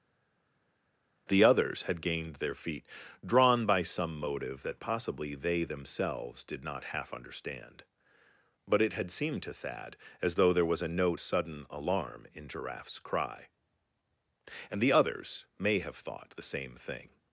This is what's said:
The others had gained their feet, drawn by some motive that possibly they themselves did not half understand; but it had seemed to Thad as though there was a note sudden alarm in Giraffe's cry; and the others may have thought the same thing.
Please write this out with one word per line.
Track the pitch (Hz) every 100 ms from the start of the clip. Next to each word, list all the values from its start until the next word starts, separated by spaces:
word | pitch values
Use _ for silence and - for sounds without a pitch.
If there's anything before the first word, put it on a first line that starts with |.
| _ _ _ _ _ _ _ _ _ _ _ _ -
The | 98
others | 110 113 71 -
had | - 85
gained | 85 82 80 76
their | 76
feet, | 69 87 71 _ - - -
drawn | 92 120 127 120 107
by | 95
some | 87 - 85 78
motive | 73 69 65 67
that | 82 -
possibly | - 113 - 71 76
they | 71 82 85
themselves | 78 73 71 - 92 62 60 -
did | - 76
not | 73 69 -
half | 73 71
understand; | 60 62 - 71 65 55 - - _ _ _ _ _ _ _ -
but | 101
it | 107
had | - 90
seemed | - 156 113
to | -
Thad | - 69 57 55 - - -
as | 87 85
though | 92
there | 87
was | 85 82
a | 82
note | 87 90 82
sudden | - 92 82 76 73
alarm | 73 76 95 64 57 53
in | - 76
Giraffe's | 80 65 60 - -
cry; | - 87 65 53 - _ _ _ _ _ _ _ _ _ - - -
and | 98
the | 127
others | 156 90 - - - - _
may | 101 101
have | 73 -
thought | - 50 - -
the |
same | - 73 65 60
thing. | - 64 - _ _